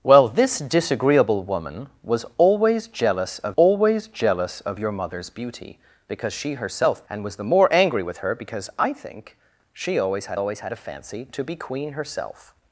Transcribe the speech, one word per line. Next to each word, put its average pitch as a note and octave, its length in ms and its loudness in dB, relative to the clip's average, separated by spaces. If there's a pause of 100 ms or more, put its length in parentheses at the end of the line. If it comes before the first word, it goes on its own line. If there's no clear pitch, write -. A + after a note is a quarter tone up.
Well, C3 260 10
this A#3 300 2
disagreeable C3 840 2
woman F#2 440 -6 (160)
was A#2 220 -2 (140)
always G#3+ 480 4
jealous F#2+ 520 -2
of G#2+ 180 -6
always G#3 500 4
jealous F2+ 540 -2
of G2 160 -6
your G#2+ 140 -4
mother's F2+ 380 -8
beauty, - 500 -12 (300)
because G#2 240 -6
she C#3+ 220 -6
herself A#2+ 540 -2
and G#2 120 -8
was G2+ 140 -8
the G#2 80 -10
more E3+ 280 4
angry E3 300 2
with F2 180 -6
her G2 140 -2
because, A2 360 -8 (100)
I C#4 140 0
think, - 420 -16 (380)
she F3+ 260 -4
always G2 280 -2
had G2 120 -6
always G2+ 260 -4
had G#2 120 -10
a A2 60 -10
fancy G2 540 -14
to C#3 120 -6
be D#3+ 120 -8
queen C#3+ 360 -8
herself. - 600 -10 (180)